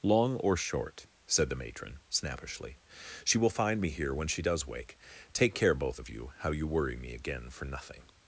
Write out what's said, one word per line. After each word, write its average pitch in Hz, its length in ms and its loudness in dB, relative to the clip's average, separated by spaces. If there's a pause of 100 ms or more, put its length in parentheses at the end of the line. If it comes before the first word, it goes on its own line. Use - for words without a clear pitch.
"Long 113 340 6
or 92 200 4
short," - 480 -4 (200)
said 71 240 2
the 65 60 -4
matron, 58 440 -10 (100)
snappishly, - 680 -6 (460)
"she - 140 4
will 113 120 6
find 107 300 2
me 90 100 2
here 73 240 -2
when 78 140 -2
she 82 140 -2
does 82 260 0
wake; 60 300 -10 (360)
take 123 200 4
care, 87 220 6
both 67 240 -2
of 58 120 -10
you, 57 300 -10
how 78 120 0
you 78 160 0
worry 73 300 0
me 62 160 -10
again 62 380 -8
for - 140 -10
nothing. 65 380 -10 (240)